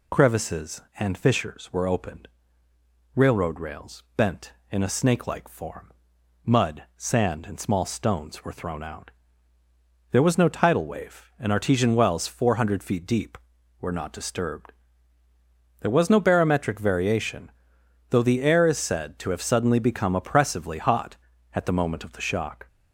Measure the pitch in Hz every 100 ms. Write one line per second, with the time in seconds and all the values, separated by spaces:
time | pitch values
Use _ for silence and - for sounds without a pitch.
0 | _ - 135 113 - 82 78 - _ -
1 | 104 90 139 - - - - 90 92 92
2 | - 82 - _ _ _ _ _ _ _
3 | _ 127 135 110 85 80 80 73 - -
4 | _ - 104 - - _ _ 101 92 -
5 | 131 120 - 73 - - 80 - - _
6 | _ _ _ _ 117 117 85 73 - _
7 | - 123 101 78 - 80 - 98 87 -
8 | 113 87 73 - 104 - 87 78 78 78
9 | - _ _ _ _ _ _ _ _ _
10 | _ 120 170 170 170 - 170 135 76 71
11 | 78 - - _ 107 104 - 131 123 113
12 | 110 85 - - 120 113 110 98 - 90
13 | 87 117 - - _ _ _ _ 92 87
14 | 78 - - - 85 78 - _ _ _
15 | _ _ _ _ _ _ _ _ 110 139
16 | 170 214 180 180 160 147 - 101 104 90
17 | 95 110 - - - _ _ _ _ _
18 | _ 123 117 127 143 170 165 147 - 85
19 | 76 - 98 87 - 117 120 120 117 113
20 | 98 92 - 143 147 92 82 80 - 85
21 | - - _ _ _ 101 - 90 85 82
22 | 80 - - 90 76 - - _ _